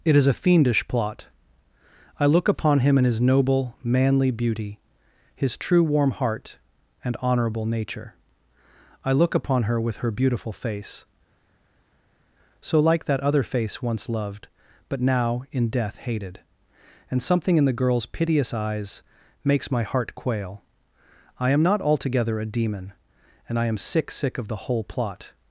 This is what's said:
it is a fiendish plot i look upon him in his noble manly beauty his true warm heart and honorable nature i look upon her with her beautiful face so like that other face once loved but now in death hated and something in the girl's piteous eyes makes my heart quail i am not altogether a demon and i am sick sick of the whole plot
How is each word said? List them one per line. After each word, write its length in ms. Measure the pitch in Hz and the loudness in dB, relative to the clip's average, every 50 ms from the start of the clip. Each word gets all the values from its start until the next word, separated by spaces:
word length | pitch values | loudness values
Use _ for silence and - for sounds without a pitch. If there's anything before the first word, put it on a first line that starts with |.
| _ | _
it 120 | 165 143 | 6 4
is 100 | 147 131 | 6 6
a 80 | 139 127 | 4 0
fiendish 540 | - - 180 180 170 143 127 117 - - | 2 4 4 6 6 6 4 2 0 -2
plot 400 | - 120 120 107 104 107 - - - _ _ _ _ _ _ _ _ _ _ _ _ _ - - - _ - | -2 -2 -2 -2 -4 -6 -12 -18 -20 _ _ _ _ _ _ _ _ _ _ _ _ _ -20 -20 -20 _ 0
i 60 | 143 | 2
look 220 | 143 151 180 175 | 4 4 4 4
upon 320 | - 185 - - 151 147 139 | 2 0 2 2 2 4 4
him 180 | 120 143 139 | 4 4 4
in 80 | 135 127 | 4 4
his 160 | 127 117 110 | 2 2 2
noble 560 | 120 127 131 135 135 127 135 135 131 123 - _ - | 2 4 4 4 4 2 0 0 -2 -4 -10 _ -4
manly 480 | 117 123 127 131 135 135 135 135 131 | 0 2 2 4 4 4 2 2 0
beauty 480 | 123 110 120 117 110 107 107 101 104 _ _ _ _ _ _ _ _ _ _ _ _ | 0 0 -2 -2 -2 -2 -6 -8 -10 _ _ _ _ _ _ _ _ _ _ _ _
his 220 | - 143 123 - | -4 -2 -2 -2
true 260 | - - - 180 175 170 | -6 -2 2 2 2 4
warm 280 | 151 147 147 143 139 | 4 2 2 2 0
heart 460 | 110 - 135 113 110 113 _ - - _ _ _ _ _ _ _ _ _ - | 0 0 -2 -4 -4 -4 _ -18 -20 _ _ _ _ _ _ _ _ _ -6
and 100 | 123 120 - | -6 -4 -2
honorable 460 | - 127 127 123 117 113 107 113 110 | 0 0 2 2 0 0 -2 -2 -2
nature 480 | 110 117 113 110 - - 101 101 107 _ _ _ _ _ _ _ _ _ _ _ _ _ _ - _ - _ - | -2 -2 -2 -4 -6 -8 -12 -12 -14 _ _ _ _ _ _ _ _ _ _ _ _ _ _ -20 _ -20 _ -2
i 60 | 135 | 0
look 240 | 135 135 170 170 - | 2 2 2 2 0
upon 280 | 139 - - 135 127 113 | -4 0 0 0 0 0
her 160 | 104 120 117 | 0 0 -2
with 180 | 113 117 110 | -2 -2 -4
her 120 | - - 117 | -4 -4 -4
beautiful 440 | 104 110 131 131 120 110 - - 107 | -2 0 0 0 0 -2 -6 -10 -10
face 520 | - - 117 107 104 104 - - - - _ _ _ _ _ _ _ _ _ _ _ _ _ _ _ _ _ _ _ _ _ _ _ _ _ _ _ _ _ _ _ | -6 -6 -6 -6 -6 -10 -12 -16 -16 -18 _ _ _ _ _ _ _ _ _ _ _ _ _ _ _ _ _ _ _ _ _ _ _ _ _ _ _ _ _ _ _
so 200 | - - - 156 | -6 0 2 2
like 240 | 151 160 165 165 - | 4 4 2 0 0
that 160 | - 139 131 | -2 -4 0
other 240 | 139 143 143 143 127 | 0 0 2 0 0
face 360 | - - 123 113 104 - - | 0 -2 -2 -2 -2 -4 -6
once 280 | 123 120 113 107 - - | -4 -4 -4 -4 -4 -4
loved 400 | 113 110 107 101 101 104 - _ _ _ _ _ _ _ _ _ | -4 -4 -4 -6 -8 -12 -16 _ _ _ _ _ _ _ _ _
but 120 | 139 131 | -4 0
now 440 | 123 131 131 127 120 117 120 120 135 _ | 0 0 2 2 0 0 -2 -4 -6 _
in 160 | - 131 120 113 | -4 -2 -2 0
death 260 | 113 123 110 101 - | 0 -2 -4 -4 -6
hated 460 | - - 123 117 107 101 92 90 - _ _ _ _ _ _ _ _ _ - _ _ _ _ | -8 -8 -6 -6 -6 -6 -10 -12 -16 _ _ _ _ _ _ _ _ _ -20 _ _ _ _
and 140 | 131 127 | -4 -2
something 340 | - - 180 175 - 190 175 | 0 2 0 2 2 2 4
in 100 | 156 143 | 4 4
the 60 | 135 | 2
girl's 340 | 123 120 127 127 123 120 - | 2 0 0 0 2 0 -2
piteous 460 | - - - 165 160 160 147 127 - | -6 -4 -4 -2 0 2 0 0 -2
eyes 500 | - 110 107 107 107 107 104 101 - - _ _ _ _ _ _ _ _ _ | -4 -4 -2 -2 -4 -4 -6 -8 -10 -14 _ _ _ _ _ _ _ _ _
makes 260 | 135 143 135 - - | 0 0 0 0 -2
my 140 | 131 120 110 | -2 -2 -2
heart 280 | - - 131 117 - - | 0 -2 -2 -2 -4 -10
quail 460 | - - 127 117 104 98 92 95 - _ _ _ _ _ _ _ _ _ _ _ _ _ _ _ _ | -6 -4 -4 -4 -4 -6 -8 -12 -14 _ _ _ _ _ _ _ _ _ _ _ _ _ _ _ _
i 140 | 123 127 | 0 2
am 100 | 139 147 | 2 4
not 180 | 160 175 202 202 | 4 2 2 0
altogether 600 | 156 147 151 143 - 135 123 123 113 113 110 107 | 2 0 0 0 0 -2 0 0 0 0 -2 -4
a 100 | 110 110 | -6 -4
demon 420 | 104 120 113 110 107 95 92 95 - _ _ _ _ _ _ _ _ _ _ - | -2 -2 -2 -2 -2 -6 -10 -12 -16 _ _ _ _ _ _ _ _ _ _ -6
and 120 | 117 117 | -4 -2
i 60 | 117 | 0
am 100 | 117 110 | 0 -2
sick 340 | 104 - - - 165 156 - | -2 -4 -2 -2 -2 -2 -2
sick 280 | - - - 127 - - | -6 -4 -4 -4 -4 -6
of 100 | 110 104 | -6 -6
the 140 | 113 101 | -8 -8
whole 200 | - - 123 113 | -4 -4 -4 -4
plot 480 | 107 - - 135 117 104 90 _ - - _ _ _ _ | -4 -4 -4 -4 -4 -4 -6 _ -18 -20 _ _ _ _